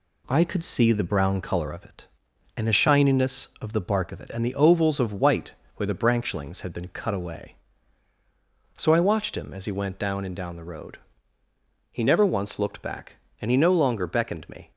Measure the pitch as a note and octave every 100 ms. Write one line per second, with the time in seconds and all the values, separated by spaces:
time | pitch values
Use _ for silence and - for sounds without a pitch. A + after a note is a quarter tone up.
0 | _ _ - C#3 E3+ F3 - - A#2 G#2+
1 | F2+ G2+ F#2+ G2 - F#2 D2+ E2+ - -
2 | - _ _ _ _ - A2 G#2+ D#3+ C#3+
3 | C#3 C3+ C3 - - - G#2+ A2 F#2+ G2
4 | F2+ G2 - A#2 A#2 C3 D#3 E3+ D#3+ D3
5 | A2+ G2+ C#3 G#2 - - _ - G2+ F#2
6 | A#2 A#2+ - D#2+ C#2+ F2 F#2+ F2 F2+ -
7 | - G2 F2 D#2+ - - _ _ _ _
8 | _ _ _ _ _ _ _ - - E3
9 | F#3 A3 - F2+ D#2 D#2+ F#2+ F#2+ G2 F#2
10 | G2+ G2 G2 F2+ F2+ E2+ E2 D#2+ - -
11 | _ _ _ _ _ _ _ _ _ -
12 | A#2 F3 G3+ A2 G2+ - G#2 - E2 -
13 | - - _ _ A2+ B2+ E3+ F3+ C3+ A2
14 | F2 A#2+ A#2 E2+ E2 - -